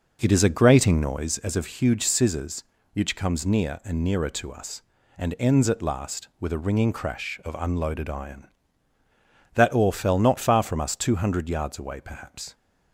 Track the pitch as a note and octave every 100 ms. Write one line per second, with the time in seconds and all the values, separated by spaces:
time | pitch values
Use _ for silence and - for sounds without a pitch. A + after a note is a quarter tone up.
0 | _ _ G#2 F#2+ F#2+ D#2+ A#2 C3 G2+ D#2+
1 | C#2+ C#2 D#2+ - G2+ F#2 - - B2 A2+
2 | - - A#2+ D#2+ D2 - _ _ _ G2+
3 | G2+ - F#2+ E2+ F2+ G#2+ D#2 D2 - E2
4 | F2 G2 D2 - C#2 A#1 - - _ _
5 | _ - F2 F2 A#2+ C#3 A2+ G#2+ D#2+ C2+
6 | C#2 - - _ F2 D#2+ F#2 G#2+ A2+ -
7 | D#2+ B1 - - E2 D#2 E2+ F2 D#2+ D#2
8 | D2+ C#2 C#2 C#2 - _ _ _ _ _
9 | _ _ _ _ _ - A#2 B2 G2+ -
10 | G2 F#2 A#2 - - A2+ - D#2+ D2 -
11 | - G#2 G2+ F2+ D#2+ D#2+ D2 - C2+ C#2
12 | - C#2+ C#2 - - _ _ _ _